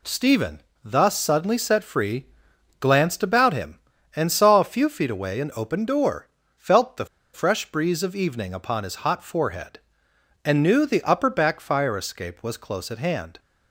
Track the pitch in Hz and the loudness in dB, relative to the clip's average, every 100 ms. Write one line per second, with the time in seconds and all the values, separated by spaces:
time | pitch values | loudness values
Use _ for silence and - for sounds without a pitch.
0 | - - 254 269 113 76 _ _ 113 127 | -10 -2 2 2 0 -8 _ _ -2 2
1 | 202 - - 151 185 233 - 214 - - | 2 2 0 0 0 -4 0 0 0 -4
2 | 101 123 - _ _ _ _ _ 131 139 | -2 -4 -8 _ _ _ _ _ 4 4
3 | 165 - 196 233 254 143 80 - _ _ | 4 -2 0 4 2 0 -8 -14 _ _
4 | _ - 165 - 208 208 175 233 294 - | _ -4 -2 4 6 6 4 0 -2 0
5 | 139 98 95 104 147 - 113 170 226 285 | -4 -2 -4 -4 -6 -6 -4 -4 -2 0
6 | 269 - _ _ _ _ - 202 254 - | 0 -2 _ _ _ _ 4 4 4 -8
7 | - _ _ - 165 214 - 156 165 165 | -12 _ _ -4 -2 -2 -4 -2 -2 -2
8 | 185 196 180 120 95 92 - 113 95 - | -4 -4 -4 -4 -8 -8 -6 -6 -6 -6
9 | 147 175 - 170 127 90 - - _ _ | -4 -4 -4 -2 -2 -4 -14 -18 _ _
10 | _ _ _ _ - 147 156 262 302 165 | _ _ _ _ 0 2 4 2 2 -2
11 | - 180 262 - 151 - - 139 139 101 | 0 0 0 0 -2 -2 -4 -2 -2 -4
12 | - - 87 - 117 - - 98 - 107 | -8 -10 -12 -8 -10 -10 -8 -8 -8 -8
13 | 165 147 82 - _ _ _ | -6 -6 -8 -18 _ _ _